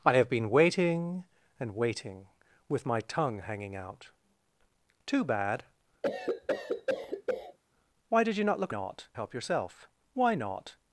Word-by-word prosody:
I - - +8
have 125 -1 +7
been 115 -4 +1
waiting 170 - +5 0.3
and 115 -7 -6
waiting, 105 -4 -2 0.4
with - - -2
my 115 -2 +2
tongue 130 +1 -1
hanging 100 -1 -8
out." 95 0 -11 1.0
"Too 275 -1 +3
bad. 100 - 0 2.5
Why 230 0 +7
did 225 -2 +1
you 210 - +2
not 205 -2 +3
look 190 - -2
not, - - -7
help - - -7
yourself? - - -3 0.3
Why 245 -4 +5
not?" 100 - -6
125 Hz, 125 wpm, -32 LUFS, -, 2.5 s, I